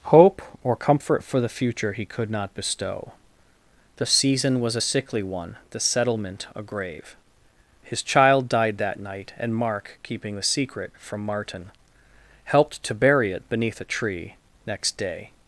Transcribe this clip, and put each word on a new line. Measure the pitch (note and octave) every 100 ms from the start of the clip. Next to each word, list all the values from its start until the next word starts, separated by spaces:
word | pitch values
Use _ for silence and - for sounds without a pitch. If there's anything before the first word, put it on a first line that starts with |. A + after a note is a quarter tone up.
Hope | - D3+ F#3+ - - -
or | B2+
comfort | A#2 - D3 - D3+
for | - C3
the | A#2+
future | - B2 - G#2+
he | G2
could | G2+ - A2
not | G#2+ G2
bestow. | - - - F#2+ F#2+ - - _ _ _ _ _ _ _ -
The |
season | B2 - C3+ C3+ C3+ B2+
was | A#2
a | A2+
sickly | - C#3 C3 A#2
one; | F#2+ F#2 E2+ - _
the | -
settlement | - B2 A#2+ A2+ G2 G2 -
a | -
grave. | G#2 G#2 F#2 D#2 - - _ _ _ _ _ _
His | - A#2
child | - C#3+ C3+ C3+ B2
died | A#2 A2+ G#2
that | G2+ -
night; | G2+ G2 F#2+ -
and | A#2
Mark, | A2+ A#2 G#2 - -
keeping | - A2+ G#2+
the | G2+
secret | - - C3 - F#2+ -
from | - G#2+
Martin, | G#2 G#2 G#2 F#2+ F2+ _ _ _ _ - - -
helped | - C#3+ D3+ -
to | -
bury | G#2+ C3 C#3+ G#2
it, | F2+ -
beneath | A2+ A2+ -
a |
tree, | - - A2+ F2+ G2+ - _ _ -
next | G2+ - -
day. | G2 E2+ G#2+ _